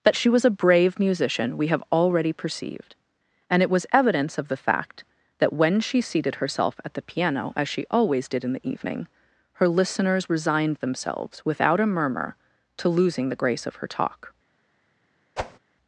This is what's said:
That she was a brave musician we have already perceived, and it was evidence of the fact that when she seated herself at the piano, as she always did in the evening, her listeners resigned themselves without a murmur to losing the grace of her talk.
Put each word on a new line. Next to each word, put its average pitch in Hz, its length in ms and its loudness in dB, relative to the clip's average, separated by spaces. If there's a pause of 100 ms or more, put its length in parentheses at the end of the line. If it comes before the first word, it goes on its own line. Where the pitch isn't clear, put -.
That 208 120 6
she - 140 2
was 240 140 4
a 254 80 6
brave 180 460 4
musician 156 600 0
we 151 100 0
have 160 240 0
already 165 420 2
perceived, - 640 -10 (560)
and 180 100 4
it 180 80 2
was 185 240 0
evidence 180 460 2
of 147 80 -8
the 135 100 -4
fact - 460 -4 (340)
that - 160 2
when 160 260 2
she 240 220 0
seated 147 340 -4
herself - 480 -4
at - 120 -12
the 139 80 -8
piano, 147 520 -4
as 143 140 -4
she - 220 -6
always 156 360 2
did 127 160 -4
in 127 100 -2
the 131 140 -8
evening, - 400 -6 (460)
her 185 140 2
listeners 185 600 0
resigned 156 480 0
themselves - 680 -8
without 156 340 2
a 220 80 2
murmur 147 480 -2 (420)
to - 120 0
losing 170 400 0
the 131 60 -4
grace 123 320 -2
of - 100 -8
her - 100 -10
talk. - 460 -6 (1500)